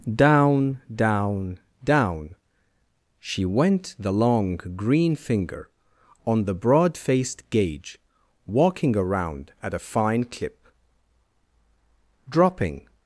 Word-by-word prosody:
Down, 140 Hz, +1 st, +4 dB
down, 100 Hz, -4 st, -1 dB, 0.2 s
down 100 Hz, -, +1 dB, 0.9 s
she 95 Hz, -, -4 dB
went 175 Hz, -, +1 dB
the 100 Hz, -1 st, -3 dB
long 105 Hz, -3 st, +2 dB
green 125 Hz, -, 0 dB
finger 115 Hz, -, -4 dB, 0.6 s
on 110 Hz, -2 st, +1 dB
the 100 Hz, -1 st, -3 dB
broad 150 Hz, -, +3 dB
faced 130 Hz, -1 st, -2 dB
gauge 90 Hz, -11 st, -2 dB, 0.5 s
walking 140 Hz, -, +2 dB
around 90 Hz, -7 st, -3 dB
at -, -, -6 dB
a -, -, -5 dB
fine 115 Hz, +1 st, 0 dB
clip. 120 Hz, 0 st, -11 dB, 1.6 s
Dropping 150 Hz, -, +1 dB
115 Hz, 95 wpm, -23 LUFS, 95-140 Hz, 1.6 s, Down